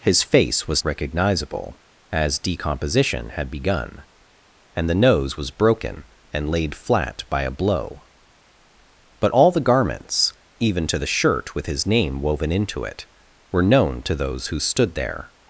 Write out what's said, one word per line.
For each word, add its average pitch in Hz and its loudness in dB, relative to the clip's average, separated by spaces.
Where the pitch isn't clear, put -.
His - 4
face - 2
was 76 0
recognizable, 78 -2
as 78 0
decomposition 73 -2
had 67 -6
begun, 69 -4
and 82 0
the 85 2
nose 90 2
was 71 -6
broken 107 0
and 76 -2
laid 82 -2
flat - -2
by 69 -2
a 65 -2
blow. 85 -4
But 104 2
all 151 6
the 175 0
garments, 123 0
even 90 0
to 85 -2
the - -2
shirt - 0
with 73 -6
his 73 -4
name 85 0
woven 76 0
into 95 -2
it, - -12
were 90 2
known 92 4
to 82 -2
those 67 -4
who 78 -4
stood - 0
there. - -8